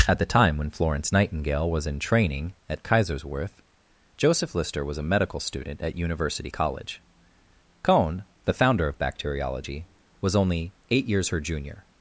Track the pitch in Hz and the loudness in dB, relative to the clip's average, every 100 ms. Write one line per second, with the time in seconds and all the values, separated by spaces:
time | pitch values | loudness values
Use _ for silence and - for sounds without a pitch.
0 | - 90 98 123 101 73 76 - 82 73 | 2 2 2 4 4 2 -4 0 0 0
1 | - 98 101 80 73 71 85 80 78 71 | 2 2 2 -2 -2 0 0 0 -2 -6
2 | - 117 92 69 82 - - 78 - 113 | 0 2 2 -2 -8 -10 -10 -10 2 2
3 | 110 69 71 69 87 - _ _ _ _ | 2 -4 -6 -6 -8 -10 _ _ _ _
4 | _ - 147 165 170 87 78 73 71 73 | _ 0 2 2 0 -2 -2 -4 -4 -4
5 | 76 101 95 76 - 69 71 76 80 - | 0 0 0 -4 -8 -8 -10 -6 -6 -2
6 | 85 78 73 - - - 78 64 - - | -4 0 -2 -4 -10 -4 -4 -4 -12 -16
7 | _ _ _ _ _ _ _ _ - 185 | _ _ _ _ _ _ _ _ 4 4
8 | 82 90 - _ - - 131 113 76 - | 4 -2 -10 _ 2 6 4 4 0 0
9 | 67 - 76 69 65 65 67 71 82 _ | -4 -2 -4 -2 -4 -6 -8 -10 -12 _
10 | _ _ 98 101 95 82 85 _ _ 127 | _ _ 0 4 2 0 -4 _ _ 0
11 | 127 101 90 85 76 78 69 - _ _ | 2 0 0 -4 -4 -6 -8 -14 _ _